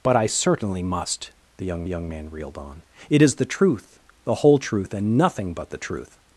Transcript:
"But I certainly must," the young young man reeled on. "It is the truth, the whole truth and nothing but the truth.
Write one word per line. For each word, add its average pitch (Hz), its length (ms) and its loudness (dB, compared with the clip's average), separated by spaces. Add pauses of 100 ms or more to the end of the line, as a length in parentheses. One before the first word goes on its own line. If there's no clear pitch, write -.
"But 127 140 4
I 110 80 4
certainly 104 560 0
must," - 500 -6 (260)
the 98 80 -10
young 85 220 -6
young 85 200 -6
man 78 220 -10
reeled 78 280 -12
on. 76 260 -16 (260)
"It 147 120 4
is 147 140 6
the 127 100 -2
truth, - 540 0 (240)
the 117 120 0
whole 147 240 6
truth 101 340 -4
and 104 240 0
nothing 113 360 0
but 80 160 -10
the - 80 -10
truth. - 440 -10 (160)